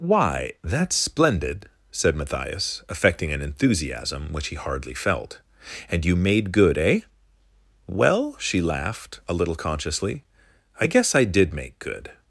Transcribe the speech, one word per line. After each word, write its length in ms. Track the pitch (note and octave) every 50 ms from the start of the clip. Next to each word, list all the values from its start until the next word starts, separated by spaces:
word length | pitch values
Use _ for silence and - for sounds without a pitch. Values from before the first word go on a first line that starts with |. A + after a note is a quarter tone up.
"Why, 520 | E3+ E3+ G#3+ G#3 C3+ E2 C2+ C2 C2 - - _ -
that's 320 | D#2+ G2+ D3+ F#3 - -
splendid!" 720 | - - - - - E3 D#3 G#2+ D#2+ C#2 B1+ F2+ G2 - - _ _ _ _
said 240 | - - - F2 D#2
Matthias, 680 | D2+ C#2+ C#2 - C2 C2+ C#2 - G2 - - - - - -
affecting 420 | - - - F#2+ - - F2+ D#2
an 120 | D2 C#2+ C#2+
enthusiasm 840 | D2 D2 - C3+ C3 G#2+ E2 D#2 C2 B1 A#1 A#1 - - C#2 D2 - -
which 140 | D2 C#2+
he 80 | - -
hardly 400 | - - D2+ C2+ C2+ C2 C2 -
felt. 460 | - - G#2 F2 A#1 - - - - _ _ _ _ - - - - - -
"And 120 | F2 F2 D#2
you 120 | F2 F2
made 360 | F2 F2+ F#2+ G#2 A2 G#2+ F#2+
good 240 | F2+ G#2 G2 E2 C#2
eh?" 260 | - D#2 G2 D#3+ A3+ - _ _ _ _ _ _ _ _ _ _ _ _ _ _ _ _
"Well" 500 | - F#2 G2 B2 C#3+ F3+ A3+ C#4+ D4 C#4+ -
she 240 | - - - F#2 E2+
laughed 560 | E2 D2+ C#2 D2 - A2 - - - - - _ -
a 40 | F2
little 180 | E2+ F2 E2 E2
consciously 720 | D#2 - D#2+ D#2 D2+ - D#2+ D2+ - F#2 G#2 C3 D3 _ _ _ _ _ _ _ _ _ _ _ -
"I 80 | -
guess 260 | E3+ - B3+ A#3 - -
I 100 | C#3+ B2+
did 300 | G#2 F2 G2 F#2 D#2 C#2
make 240 | C#2+ B1+ B1+ _
good. 360 | _ - - G1+ G1+ - - - _ _ _